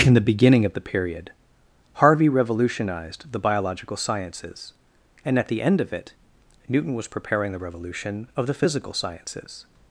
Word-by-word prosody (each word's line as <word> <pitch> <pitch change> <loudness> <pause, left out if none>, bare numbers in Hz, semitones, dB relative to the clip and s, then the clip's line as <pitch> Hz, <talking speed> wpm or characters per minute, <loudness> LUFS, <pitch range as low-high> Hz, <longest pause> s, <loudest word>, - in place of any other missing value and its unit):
In 130 -3 +8
the - - +8
beginning 115 +2 +6
of 100 - -2
the - - -6
period, 85 -3 -5 0.6
Harvey 155 +2 +7
revolutionized 115 - -1
the 115 - -5
biological 100 -2 -2
sciences, 95 -3 -6 0.5
and 130 -1 +1
at 120 - +1
the 110 -1 -3
end 185 +10 +3
of - - -3
it, 90 - -10 0.5
Newton 135 0 -1
was 115 -1 -7
preparing 105 -2 -3
the 95 - -9
revolution 90 +5 -9
of 135 -3 -2
the 145 - -2
physical 140 -7 -1
sciences. - - -8
110 Hz, 160 wpm, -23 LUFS, 95-130 Hz, 0.6 s, In